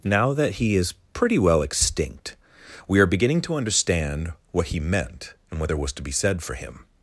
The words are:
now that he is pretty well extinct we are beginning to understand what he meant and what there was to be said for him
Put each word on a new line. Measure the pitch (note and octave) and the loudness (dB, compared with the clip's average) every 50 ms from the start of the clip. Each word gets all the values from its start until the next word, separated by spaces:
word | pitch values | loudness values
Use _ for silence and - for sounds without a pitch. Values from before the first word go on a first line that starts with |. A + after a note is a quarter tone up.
| - | 2
now | G2 G2+ G2+ A#2 C3+ C#3+ | 2 4 4 4 2 2
that | D3 D3 G#2+ G2 | 2 0 0 0
he | - B2 A2 G#2 | -2 0 2 2
is | F#2 F2 - - _ _ _ _ | 2 0 0 -6 _ _ _ _
pretty | - A#3+ A#3+ A#3 | 0 0 2 4
well | D#3 F#2+ E2+ E2 D#2 | 4 6 6 4 4
extinct | D2 D2 - - - - - - D#2 - - - _ - - _ _ _ _ - - - - - - | 2 0 0 0 0 0 0 -2 -4 -4 -6 -14 _ -16 -16 _ _ _ _ -20 -20 -20 -20 -18 -4
we | - F#2+ G2 | 2 4 4
are | G2 | 6
beginning | F2+ G2+ F2+ A#2+ B2 D#3 E3+ | 6 4 2 2 2 2 0
to | E3+ - E3 | -2 -2 -4
understand | D3 A#2+ G#2+ - - - - F2+ E2 D#2 C#2+ C#2+ D2+ E2 E2 - _ _ _ | -4 -2 0 0 0 0 2 0 0 0 -2 -4 -6 -6 -8 -10 _ _ _
what | - F2 F2 | -2 -2 -2
he | - - E2 | 0 -4 -4
meant | D2+ D#2+ F#2+ F#2+ C2 - - - - - - _ _ _ | -2 0 0 -2 -2 -6 -12 -16 -18 -18 -18 _ _ _
and | - D#2+ | -8 -6
what | D#2 | -4
there | D#2 D#2+ | -2 -2
was | D2+ C#2+ C#2 | -2 -2 -4
to | - - | -6 -8
be | C2+ C2 | -10 -6
said | C#2+ - - G2 G2 F2 | -4 0 0 0 0 -2
for | - - A#1 | -6 -10 -10
him | A1 A#1+ A#1 B1+ - - _ _ _ | -10 -12 -14 -16 -18 -20 _ _ _